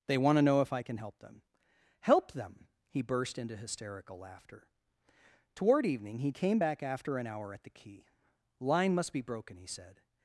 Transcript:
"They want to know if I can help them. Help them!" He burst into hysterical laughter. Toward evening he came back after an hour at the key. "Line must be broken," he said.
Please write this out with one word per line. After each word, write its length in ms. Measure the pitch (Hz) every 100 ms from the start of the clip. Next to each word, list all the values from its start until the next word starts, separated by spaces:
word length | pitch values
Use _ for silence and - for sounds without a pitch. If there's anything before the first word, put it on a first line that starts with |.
| -
"They 100 | 135
want 200 | 139 151
to 40 |
know 200 | 143 139
if 120 | 131
I 100 | 131
can 140 | 120 113
help 240 | 110 _
them. 220 | - 107 _ _ _ _ _ _
Help 320 | - 330 -
them!" 360 | 135 95 - - _ _
He 140 | 143
burst 360 | 120 127 127 -
into 180 | 117 107
hysterical 600 | 104 - 107 98 - 92
laughter. 500 | 95 95 - - _ _ _ _ _ _ _ _ _
Toward 320 | - 196 285 240
evening 340 | 127 104 117
he 120 | 143
came 280 | 131 190 220
back 240 | 160 151
after 360 | 139 131 - 131
an 80 | 117
hour 280 | 107 104
at 120 | 101
the 60 | -
key. 380 | - 107 98 _ _ _ _ _ _
"Line 340 | 131 165 190
must 180 | 175 170
be 100 | 143
broken," 340 | 120 113 - 90
he 100 | 92
said. 360 | - 90 95 _ _